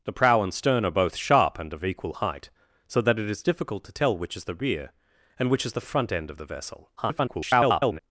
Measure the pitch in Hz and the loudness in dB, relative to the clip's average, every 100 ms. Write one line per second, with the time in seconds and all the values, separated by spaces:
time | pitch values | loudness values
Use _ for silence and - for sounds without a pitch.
0 | - - 127 117 98 - 139 123 98 87 | -8 2 6 6 2 0 0 2 2 2
1 | 90 - - 139 82 - 80 76 92 92 | 0 -2 4 4 4 0 -10 -6 -6 -4
2 | 87 - 101 73 - _ _ _ _ 123 | -8 -4 -4 -6 -16 _ _ _ _ 2
3 | 113 110 104 104 - 170 156 101 - - | 2 0 -2 -2 -2 -2 -6 -8 -10 -2
4 | 143 90 87 98 87 85 135 80 67 _ | 0 0 -6 -8 -8 -6 -4 -4 -6 _
5 | _ _ _ - 127 131 123 120 - 143 | _ _ _ -4 0 0 0 -6 -4 -4
6 | 117 90 78 73 76 71 - - _ - | -2 -4 -4 -12 -10 -10 -10 -16 _ -6
7 | 113 - 131 113 - 127 135 95 127 80 | -4 -2 -4 -4 2 4 4 4 0 -2
8 | _ | _